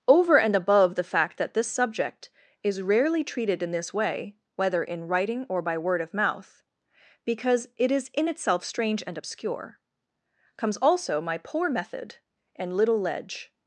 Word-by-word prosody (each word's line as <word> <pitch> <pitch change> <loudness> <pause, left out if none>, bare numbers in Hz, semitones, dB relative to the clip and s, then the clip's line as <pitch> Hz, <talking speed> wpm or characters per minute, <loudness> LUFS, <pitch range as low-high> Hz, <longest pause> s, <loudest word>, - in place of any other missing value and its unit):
Over 330 +2 +8
and 220 -5 +4
above 190 -1 +5
the 180 - 0
fact 165 -1 +1
that - - -3
this 225 +1 +1
subject 250 - -2 0.3
is 200 -2 -1
rarely 260 - +3
treated 210 -11 -2
in 170 - -4
this 170 -1 -4
way, 210 0 -2 0.2
whether 190 -3 +1
in 170 -1 -8
writing 200 +8 -1
or 185 -1 -2
by 165 -1 -2
word 175 +1 0
of 165 0 -9
mouth, 210 +1 -2 0.6
because 240 +1 0
it 255 +2 +2
is 275 -1 0
in 305 +2 +1
itself 190 - 0
strange 215 -2 -2
and - - -8
obscure, - - -7 0.8
comes 215 -3 -2
also 305 - +3
my 165 +1 -3
poor 320 - -2
method - - -5 0.4
and 180 0 -6
little 220 +2 +3
ledge. 180 -3 -5
210 Hz, 165 wpm, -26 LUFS, 180-250 Hz, 0.8 s, Over